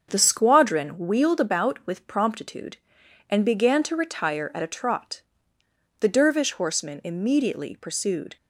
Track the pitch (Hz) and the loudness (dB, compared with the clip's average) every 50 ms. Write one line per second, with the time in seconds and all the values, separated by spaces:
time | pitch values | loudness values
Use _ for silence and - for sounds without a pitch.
0 | _ _ - 196 - - - - 220 226 269 311 302 208 165 156 143 147 151 180 | _ _ 0 2 2 2 2 4 4 6 8 8 6 6 2 -2 -2 -4 -8 -8
1 | 175 170 208 247 285 320 339 330 269 208 190 175 190 254 277 - _ - 185 - | -4 -2 2 2 2 2 2 0 0 0 0 0 0 -2 -4 -4 _ -8 -8 -8
2 | _ - - 202 208 226 220 - - - - - - - - _ _ _ _ _ | _ -6 -2 0 0 0 -2 -6 -14 -14 -14 -12 -12 -12 -16 _ _ _ _ _
3 | _ _ _ _ _ _ 202 208 208 240 233 196 226 240 269 302 294 - 330 320 | _ _ _ _ _ _ 0 2 2 2 2 4 4 4 4 2 0 -2 -2 -4
4 | 330 330 - - - 156 151 151 151 - - 170 165 160 - - - 247 214 - | -4 -6 -6 -4 -4 -4 -2 -4 -6 -8 -6 -8 -8 -8 -8 -6 -4 -4 -4 -4
5 | - _ - - _ _ _ _ _ _ _ _ _ _ _ _ _ _ _ _ | -6 _ -18 -18 _ _ _ _ _ _ _ _ _ _ _ _ _ _ _ _
6 | - 208 - 254 285 311 285 311 277 - - - 185 156 - - - 151 147 - | 0 2 4 4 4 4 4 2 -2 -2 -4 -4 -4 -2 -2 -4 -6 -8 -14 -10
7 | - 175 170 175 196 240 277 294 277 196 - - 147 - - _ - - - - | -10 -8 -6 -4 -2 2 2 2 2 0 -4 -4 -8 -10 -12 _ -12 -8 -8 -4
8 | - 208 185 151 - - - _ _ | -2 -2 -4 -4 -6 -10 -16 _ _